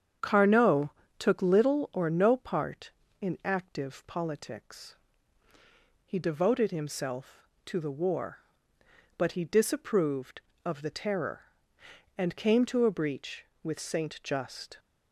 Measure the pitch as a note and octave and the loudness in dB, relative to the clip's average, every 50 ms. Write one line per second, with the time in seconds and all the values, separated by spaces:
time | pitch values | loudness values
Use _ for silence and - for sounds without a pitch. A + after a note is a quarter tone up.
0 | _ _ _ _ - - - G3+ G3+ G3+ G#3+ A#3 A#3+ G#3 D3+ C#3+ D3 D3 _ _ | _ _ _ _ -4 2 4 6 6 8 6 6 6 6 4 4 0 -2 _ _
1 | _ _ _ _ - G#3+ F#3+ - F#3+ F3+ F#3 G#3 A#3 C4+ C#4+ D4 C#4 - - F#3+ | _ _ _ _ 0 0 2 2 2 4 6 6 6 4 2 0 -4 -4 -4 -4
2 | F3 D#3+ E3 E3+ F#3+ A3 B3+ B3+ _ - - D#3 C#3 - - _ - - _ _ | -2 0 2 4 4 4 4 2 _ -4 -2 -2 -2 -2 -8 _ -18 -20 _ _
3 | _ _ _ _ G#3 F#3+ D#3 - - G3 G3 F3+ F3+ _ _ D3+ C#3 C3+ C3 - | _ _ _ _ -6 -6 -6 -4 -4 -4 -4 -4 -4 _ _ -8 -8 -8 -10 -16
4 | _ - - F3 E3+ D#3+ D3 - - - A#2+ - _ _ - - - - - _ | _ -10 -8 -6 -6 -6 -6 -8 -10 -14 -14 -14 _ _ -20 -20 -20 -20 -20 _
5 | _ _ _ _ _ _ _ _ _ _ _ - _ _ _ _ _ _ _ _ | _ _ _ _ _ _ _ _ _ _ _ -20 _ _ _ _ _ _ _ _
6 | _ _ - F#3 D3+ E3+ D3+ C#3+ - G#3 B3+ B3+ A3+ G3 F3+ D#3 D3+ C#3+ - - | _ _ -6 -4 -2 -4 -2 2 2 2 4 2 0 0 0 -6 -6 -6 -6 -6
7 | C#3+ C3 B2 B2+ C3+ - - _ _ _ _ _ _ - - F3+ D#3 D3 C3+ C#3+ | -6 -6 -6 -8 -10 -16 -20 _ _ _ _ _ _ -6 -6 -4 -4 -4 -6 -2
8 | F3 F#3+ E3+ C#3 A#2 F2 - - _ _ _ _ _ _ _ _ _ _ _ - | -2 -2 -2 -2 -4 -8 -10 -16 _ _ _ _ _ _ _ _ _ _ _ -20
9 | _ _ _ - F3 E3+ - F#3 E3+ C#3+ - G#3+ A3 - D4+ D4 _ - - G3 | _ _ _ -2 -2 -2 -2 -4 -6 2 2 2 4 4 -4 -6 _ 0 2 2
10 | D#3+ D3 C#3 C3+ B2+ - - - _ _ _ _ _ F3 D#3 C#3 D3 D3+ - - | 2 2 -2 -4 -6 -10 -18 -20 _ _ _ _ _ -8 -6 -6 -8 -8 -8 -6
11 | - G#3+ G3+ F#3 C#3+ G2+ - - - _ _ _ _ _ _ _ - - - - | -4 -4 -2 -2 -4 -4 -6 -10 -18 _ _ _ _ _ _ _ -20 -20 -20 -20
12 | _ _ _ - F#3 F3 - - - A3 G#3+ A#3+ B3+ - - B3 A#3+ A3+ F#3 - | _ _ _ -4 -4 -4 -4 -2 2 4 4 4 4 2 2 2 2 2 2 0
13 | D#3 D3+ C3+ - - - - - - _ _ _ - D#3+ D#3 - - - - E3 | -2 -2 -4 -6 -10 -14 -14 -16 -18 _ _ _ -6 -6 -6 -6 -6 -6 -4 -4
14 | D#3+ D3+ - - - - C#3+ C#3 B2 - - - - - - - _ _ _ _ | -4 -4 -8 -12 -6 -4 -4 -4 -4 -8 -12 -16 -16 -18 -20 -20 _ _ _ _
15 | _ _ | _ _